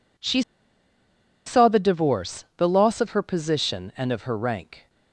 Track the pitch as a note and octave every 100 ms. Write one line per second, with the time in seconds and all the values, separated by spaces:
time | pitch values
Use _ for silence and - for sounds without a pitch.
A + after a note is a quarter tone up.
0 | _ _ - B3+ - _ _ _ _ _
1 | _ _ _ _ - B3+ A#3 G#3+ F#3+ E3
2 | D#3 G#2+ E2+ - - _ F3 F#3 A3 -
3 | A3+ G#3 - F3+ D#3 D3+ - G2 F#2 -
4 | B2+ A#2 - A2 A#2+ G#2+ D2+ - _ _
5 | _